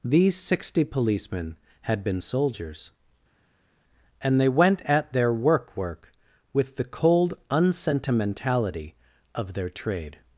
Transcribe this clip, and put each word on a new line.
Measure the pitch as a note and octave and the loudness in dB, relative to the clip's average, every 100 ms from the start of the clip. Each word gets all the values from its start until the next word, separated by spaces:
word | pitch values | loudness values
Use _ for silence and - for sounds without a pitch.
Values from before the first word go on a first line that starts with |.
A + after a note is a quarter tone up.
These | A#2+ D#3 F#3+ | 2 4 4
sixty | F3+ - F3+ - - | 2 -2 -2 0 -2
policemen | D3+ C#3 A2+ G2+ - F#2 E2 E2 _ _ | -2 0 0 0 -4 -6 -6 -10 _ _
had | - G#2+ | -4 -2
been | G2+ F#2 | -2 -2
soldiers, | - B2+ C#3+ A#2 E2 D#2 - _ _ _ _ _ _ _ _ _ _ _ _ _ | -2 -2 -2 -4 -12 -12 -18 _ _ _ _ _ _ _ _ _ _ _ _ _
and | C3+ C3 | 0 4
they | C3 | 4
went | C3 F3+ G3 | 4 4 2
at | - D3 D3 | 0 0 0
their | B2+ A#2+ | 0 0
work | A#2 C3 E3 - - | 2 2 2 -2 -6
work | F2+ D#2+ - _ _ _ _ | -6 -8 -16 _ _ _ _
with | C3+ C3+ | -2 -2
the | - | -6
cold | B2 - E3 E3+ F3 - _ | -8 0 4 4 2 -4 _
unsentimentality | D3 F3+ F3 - C#3+ C3 A#2 G#2 G2 C3 B2 G#2 E2 D#2 _ _ _ _ - | 2 2 2 0 -2 0 0 0 -4 -2 0 -2 -6 -12 _ _ _ _ -8
of | G2 | -6
their | F#2+ F2+ | -6 -6
trade. | - - F#2+ D2+ D2+ _ | -6 -6 -6 -8 -16 _